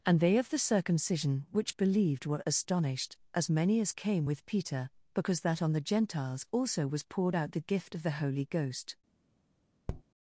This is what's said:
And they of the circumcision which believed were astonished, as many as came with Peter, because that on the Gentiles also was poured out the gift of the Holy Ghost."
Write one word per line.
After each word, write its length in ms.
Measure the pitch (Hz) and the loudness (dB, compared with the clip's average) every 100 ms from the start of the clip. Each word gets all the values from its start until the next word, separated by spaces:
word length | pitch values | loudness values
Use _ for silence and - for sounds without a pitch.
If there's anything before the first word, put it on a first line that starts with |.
And 160 | - 170 | 6 6
they 180 | 170 220 | 6 4
of 120 | 247 | 2
the 80 | 311 | 0
circumcision 880 | - 208 170 165 - 165 143 135 143 | 2 2 2 0 0 0 0 -2 -2
which 260 | 208 214 - | -4 -4 0
believed 480 | 196 196 180 135 | 2 4 2 0
were 160 | 147 147 - | -4 -4 0
astonished, 680 | 147 - 180 143 131 - - - | -2 0 0 0 -2 -8 -12 -6
as 160 | - 165 | -4 2
many 320 | 156 175 220 | 2 4 2
as 100 | 202 | 0
came 340 | - 202 190 | -2 -2 0
with 220 | 143 147 - | 0 -2 -2
Peter, 440 | 208 - 131 131 - _ | -4 -2 -6 -6 -12 _
because 280 | - 185 175 | -4 -2 0
that 200 | 170 165 | 0 0
on 120 | 160 | 2
the 80 | 156 | 0
Gentiles 680 | 143 208 214 156 131 131 - | 2 0 2 -2 -4 -6 -4
also 340 | 240 254 - 139 | -2 0 0 0
was 160 | 151 | -2
poured 340 | - - 180 | -4 -2 0
out 180 | 180 151 | 0 -2
the 120 | 165 | -4
gift 300 | - 196 - | -2 -2 -2
of 80 | 170 | -4
the 180 | 160 147 | -4 0
Holy 240 | 143 135 | 0 -2
Ghost." 520 | 139 170 139 127 - - _ _ _ _ _ _ _ _ - - _ _ | -2 -2 -2 -6 -12 -18 _ _ _ _ _ _ _ _ -8 -8 _ _